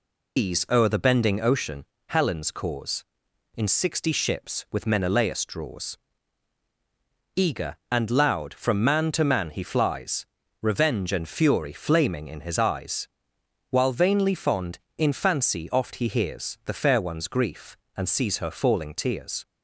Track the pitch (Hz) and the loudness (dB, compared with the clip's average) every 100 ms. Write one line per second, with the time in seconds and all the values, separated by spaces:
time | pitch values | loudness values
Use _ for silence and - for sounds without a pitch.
0 | _ _ _ - 98 87 - 123 110 104 | _ _ _ -2 0 -2 0 2 4 4
1 | 131 127 107 101 117 135 - 71 - _ | 4 4 4 2 2 0 -2 -10 -12 _
2 | _ 160 127 82 78 - 90 69 - - | _ 0 0 0 -6 -4 -4 -4 -8 -10
3 | _ _ _ _ _ - 107 - 180 - | _ _ _ _ _ -4 0 0 -2 -2
4 | 165 151 - 90 - - - 104 110 107 | -2 0 0 -2 -6 -12 -4 -4 0 0
5 | 92 110 107 65 - 85 71 62 - - | 2 2 0 -2 -6 -8 -8 -8 -12 -12
6 | _ _ _ _ _ _ _ _ _ _ | _ _ _ _ _ _ _ _ _ _
7 | _ _ _ - 180 117 76 - _ 120 | _ _ _ 0 0 0 -6 -8 _ -2
8 | 110 123 147 90 73 - - 104 120 156 | 2 2 4 0 -4 -4 0 2 2 2
9 | 160 160 147 123 82 98 90 127 104 71 | 0 0 2 2 -2 -6 -2 0 0 0
10 | 62 - - _ _ _ 110 101 156 113 | -6 -8 -10 _ _ _ -2 2 2 2
11 | 90 95 82 - 156 104 73 76 - 165 | 0 -2 -4 2 4 4 0 -8 2 4
12 | 127 80 76 76 82 85 113 71 - - | 4 0 -6 -8 -4 0 0 -2 -6 -10
13 | - _ _ _ _ _ _ 127 131 123 | -10 _ _ _ _ _ _ 2 2 2
14 | 180 202 196 190 - 101 90 - _ - | 2 4 2 2 0 0 -2 -8 _ 0
15 | 156 135 190 156 - 85 80 127 123 - | 0 2 2 2 0 -2 0 0 -2 -2
16 | 117 120 85 62 - - - - 147 123 | 0 0 -2 -4 -10 -8 -8 0 2 2
17 | 90 82 - 123 110 - - - _ - | 2 -4 -4 -2 -2 -4 -20 -20 _ -6
18 | 95 - 117 - 85 - 131 104 76 - | -2 0 0 -2 -4 0 2 2 -2 -4
19 | 127 85 65 - - _ | -4 -4 -6 -10 -12 _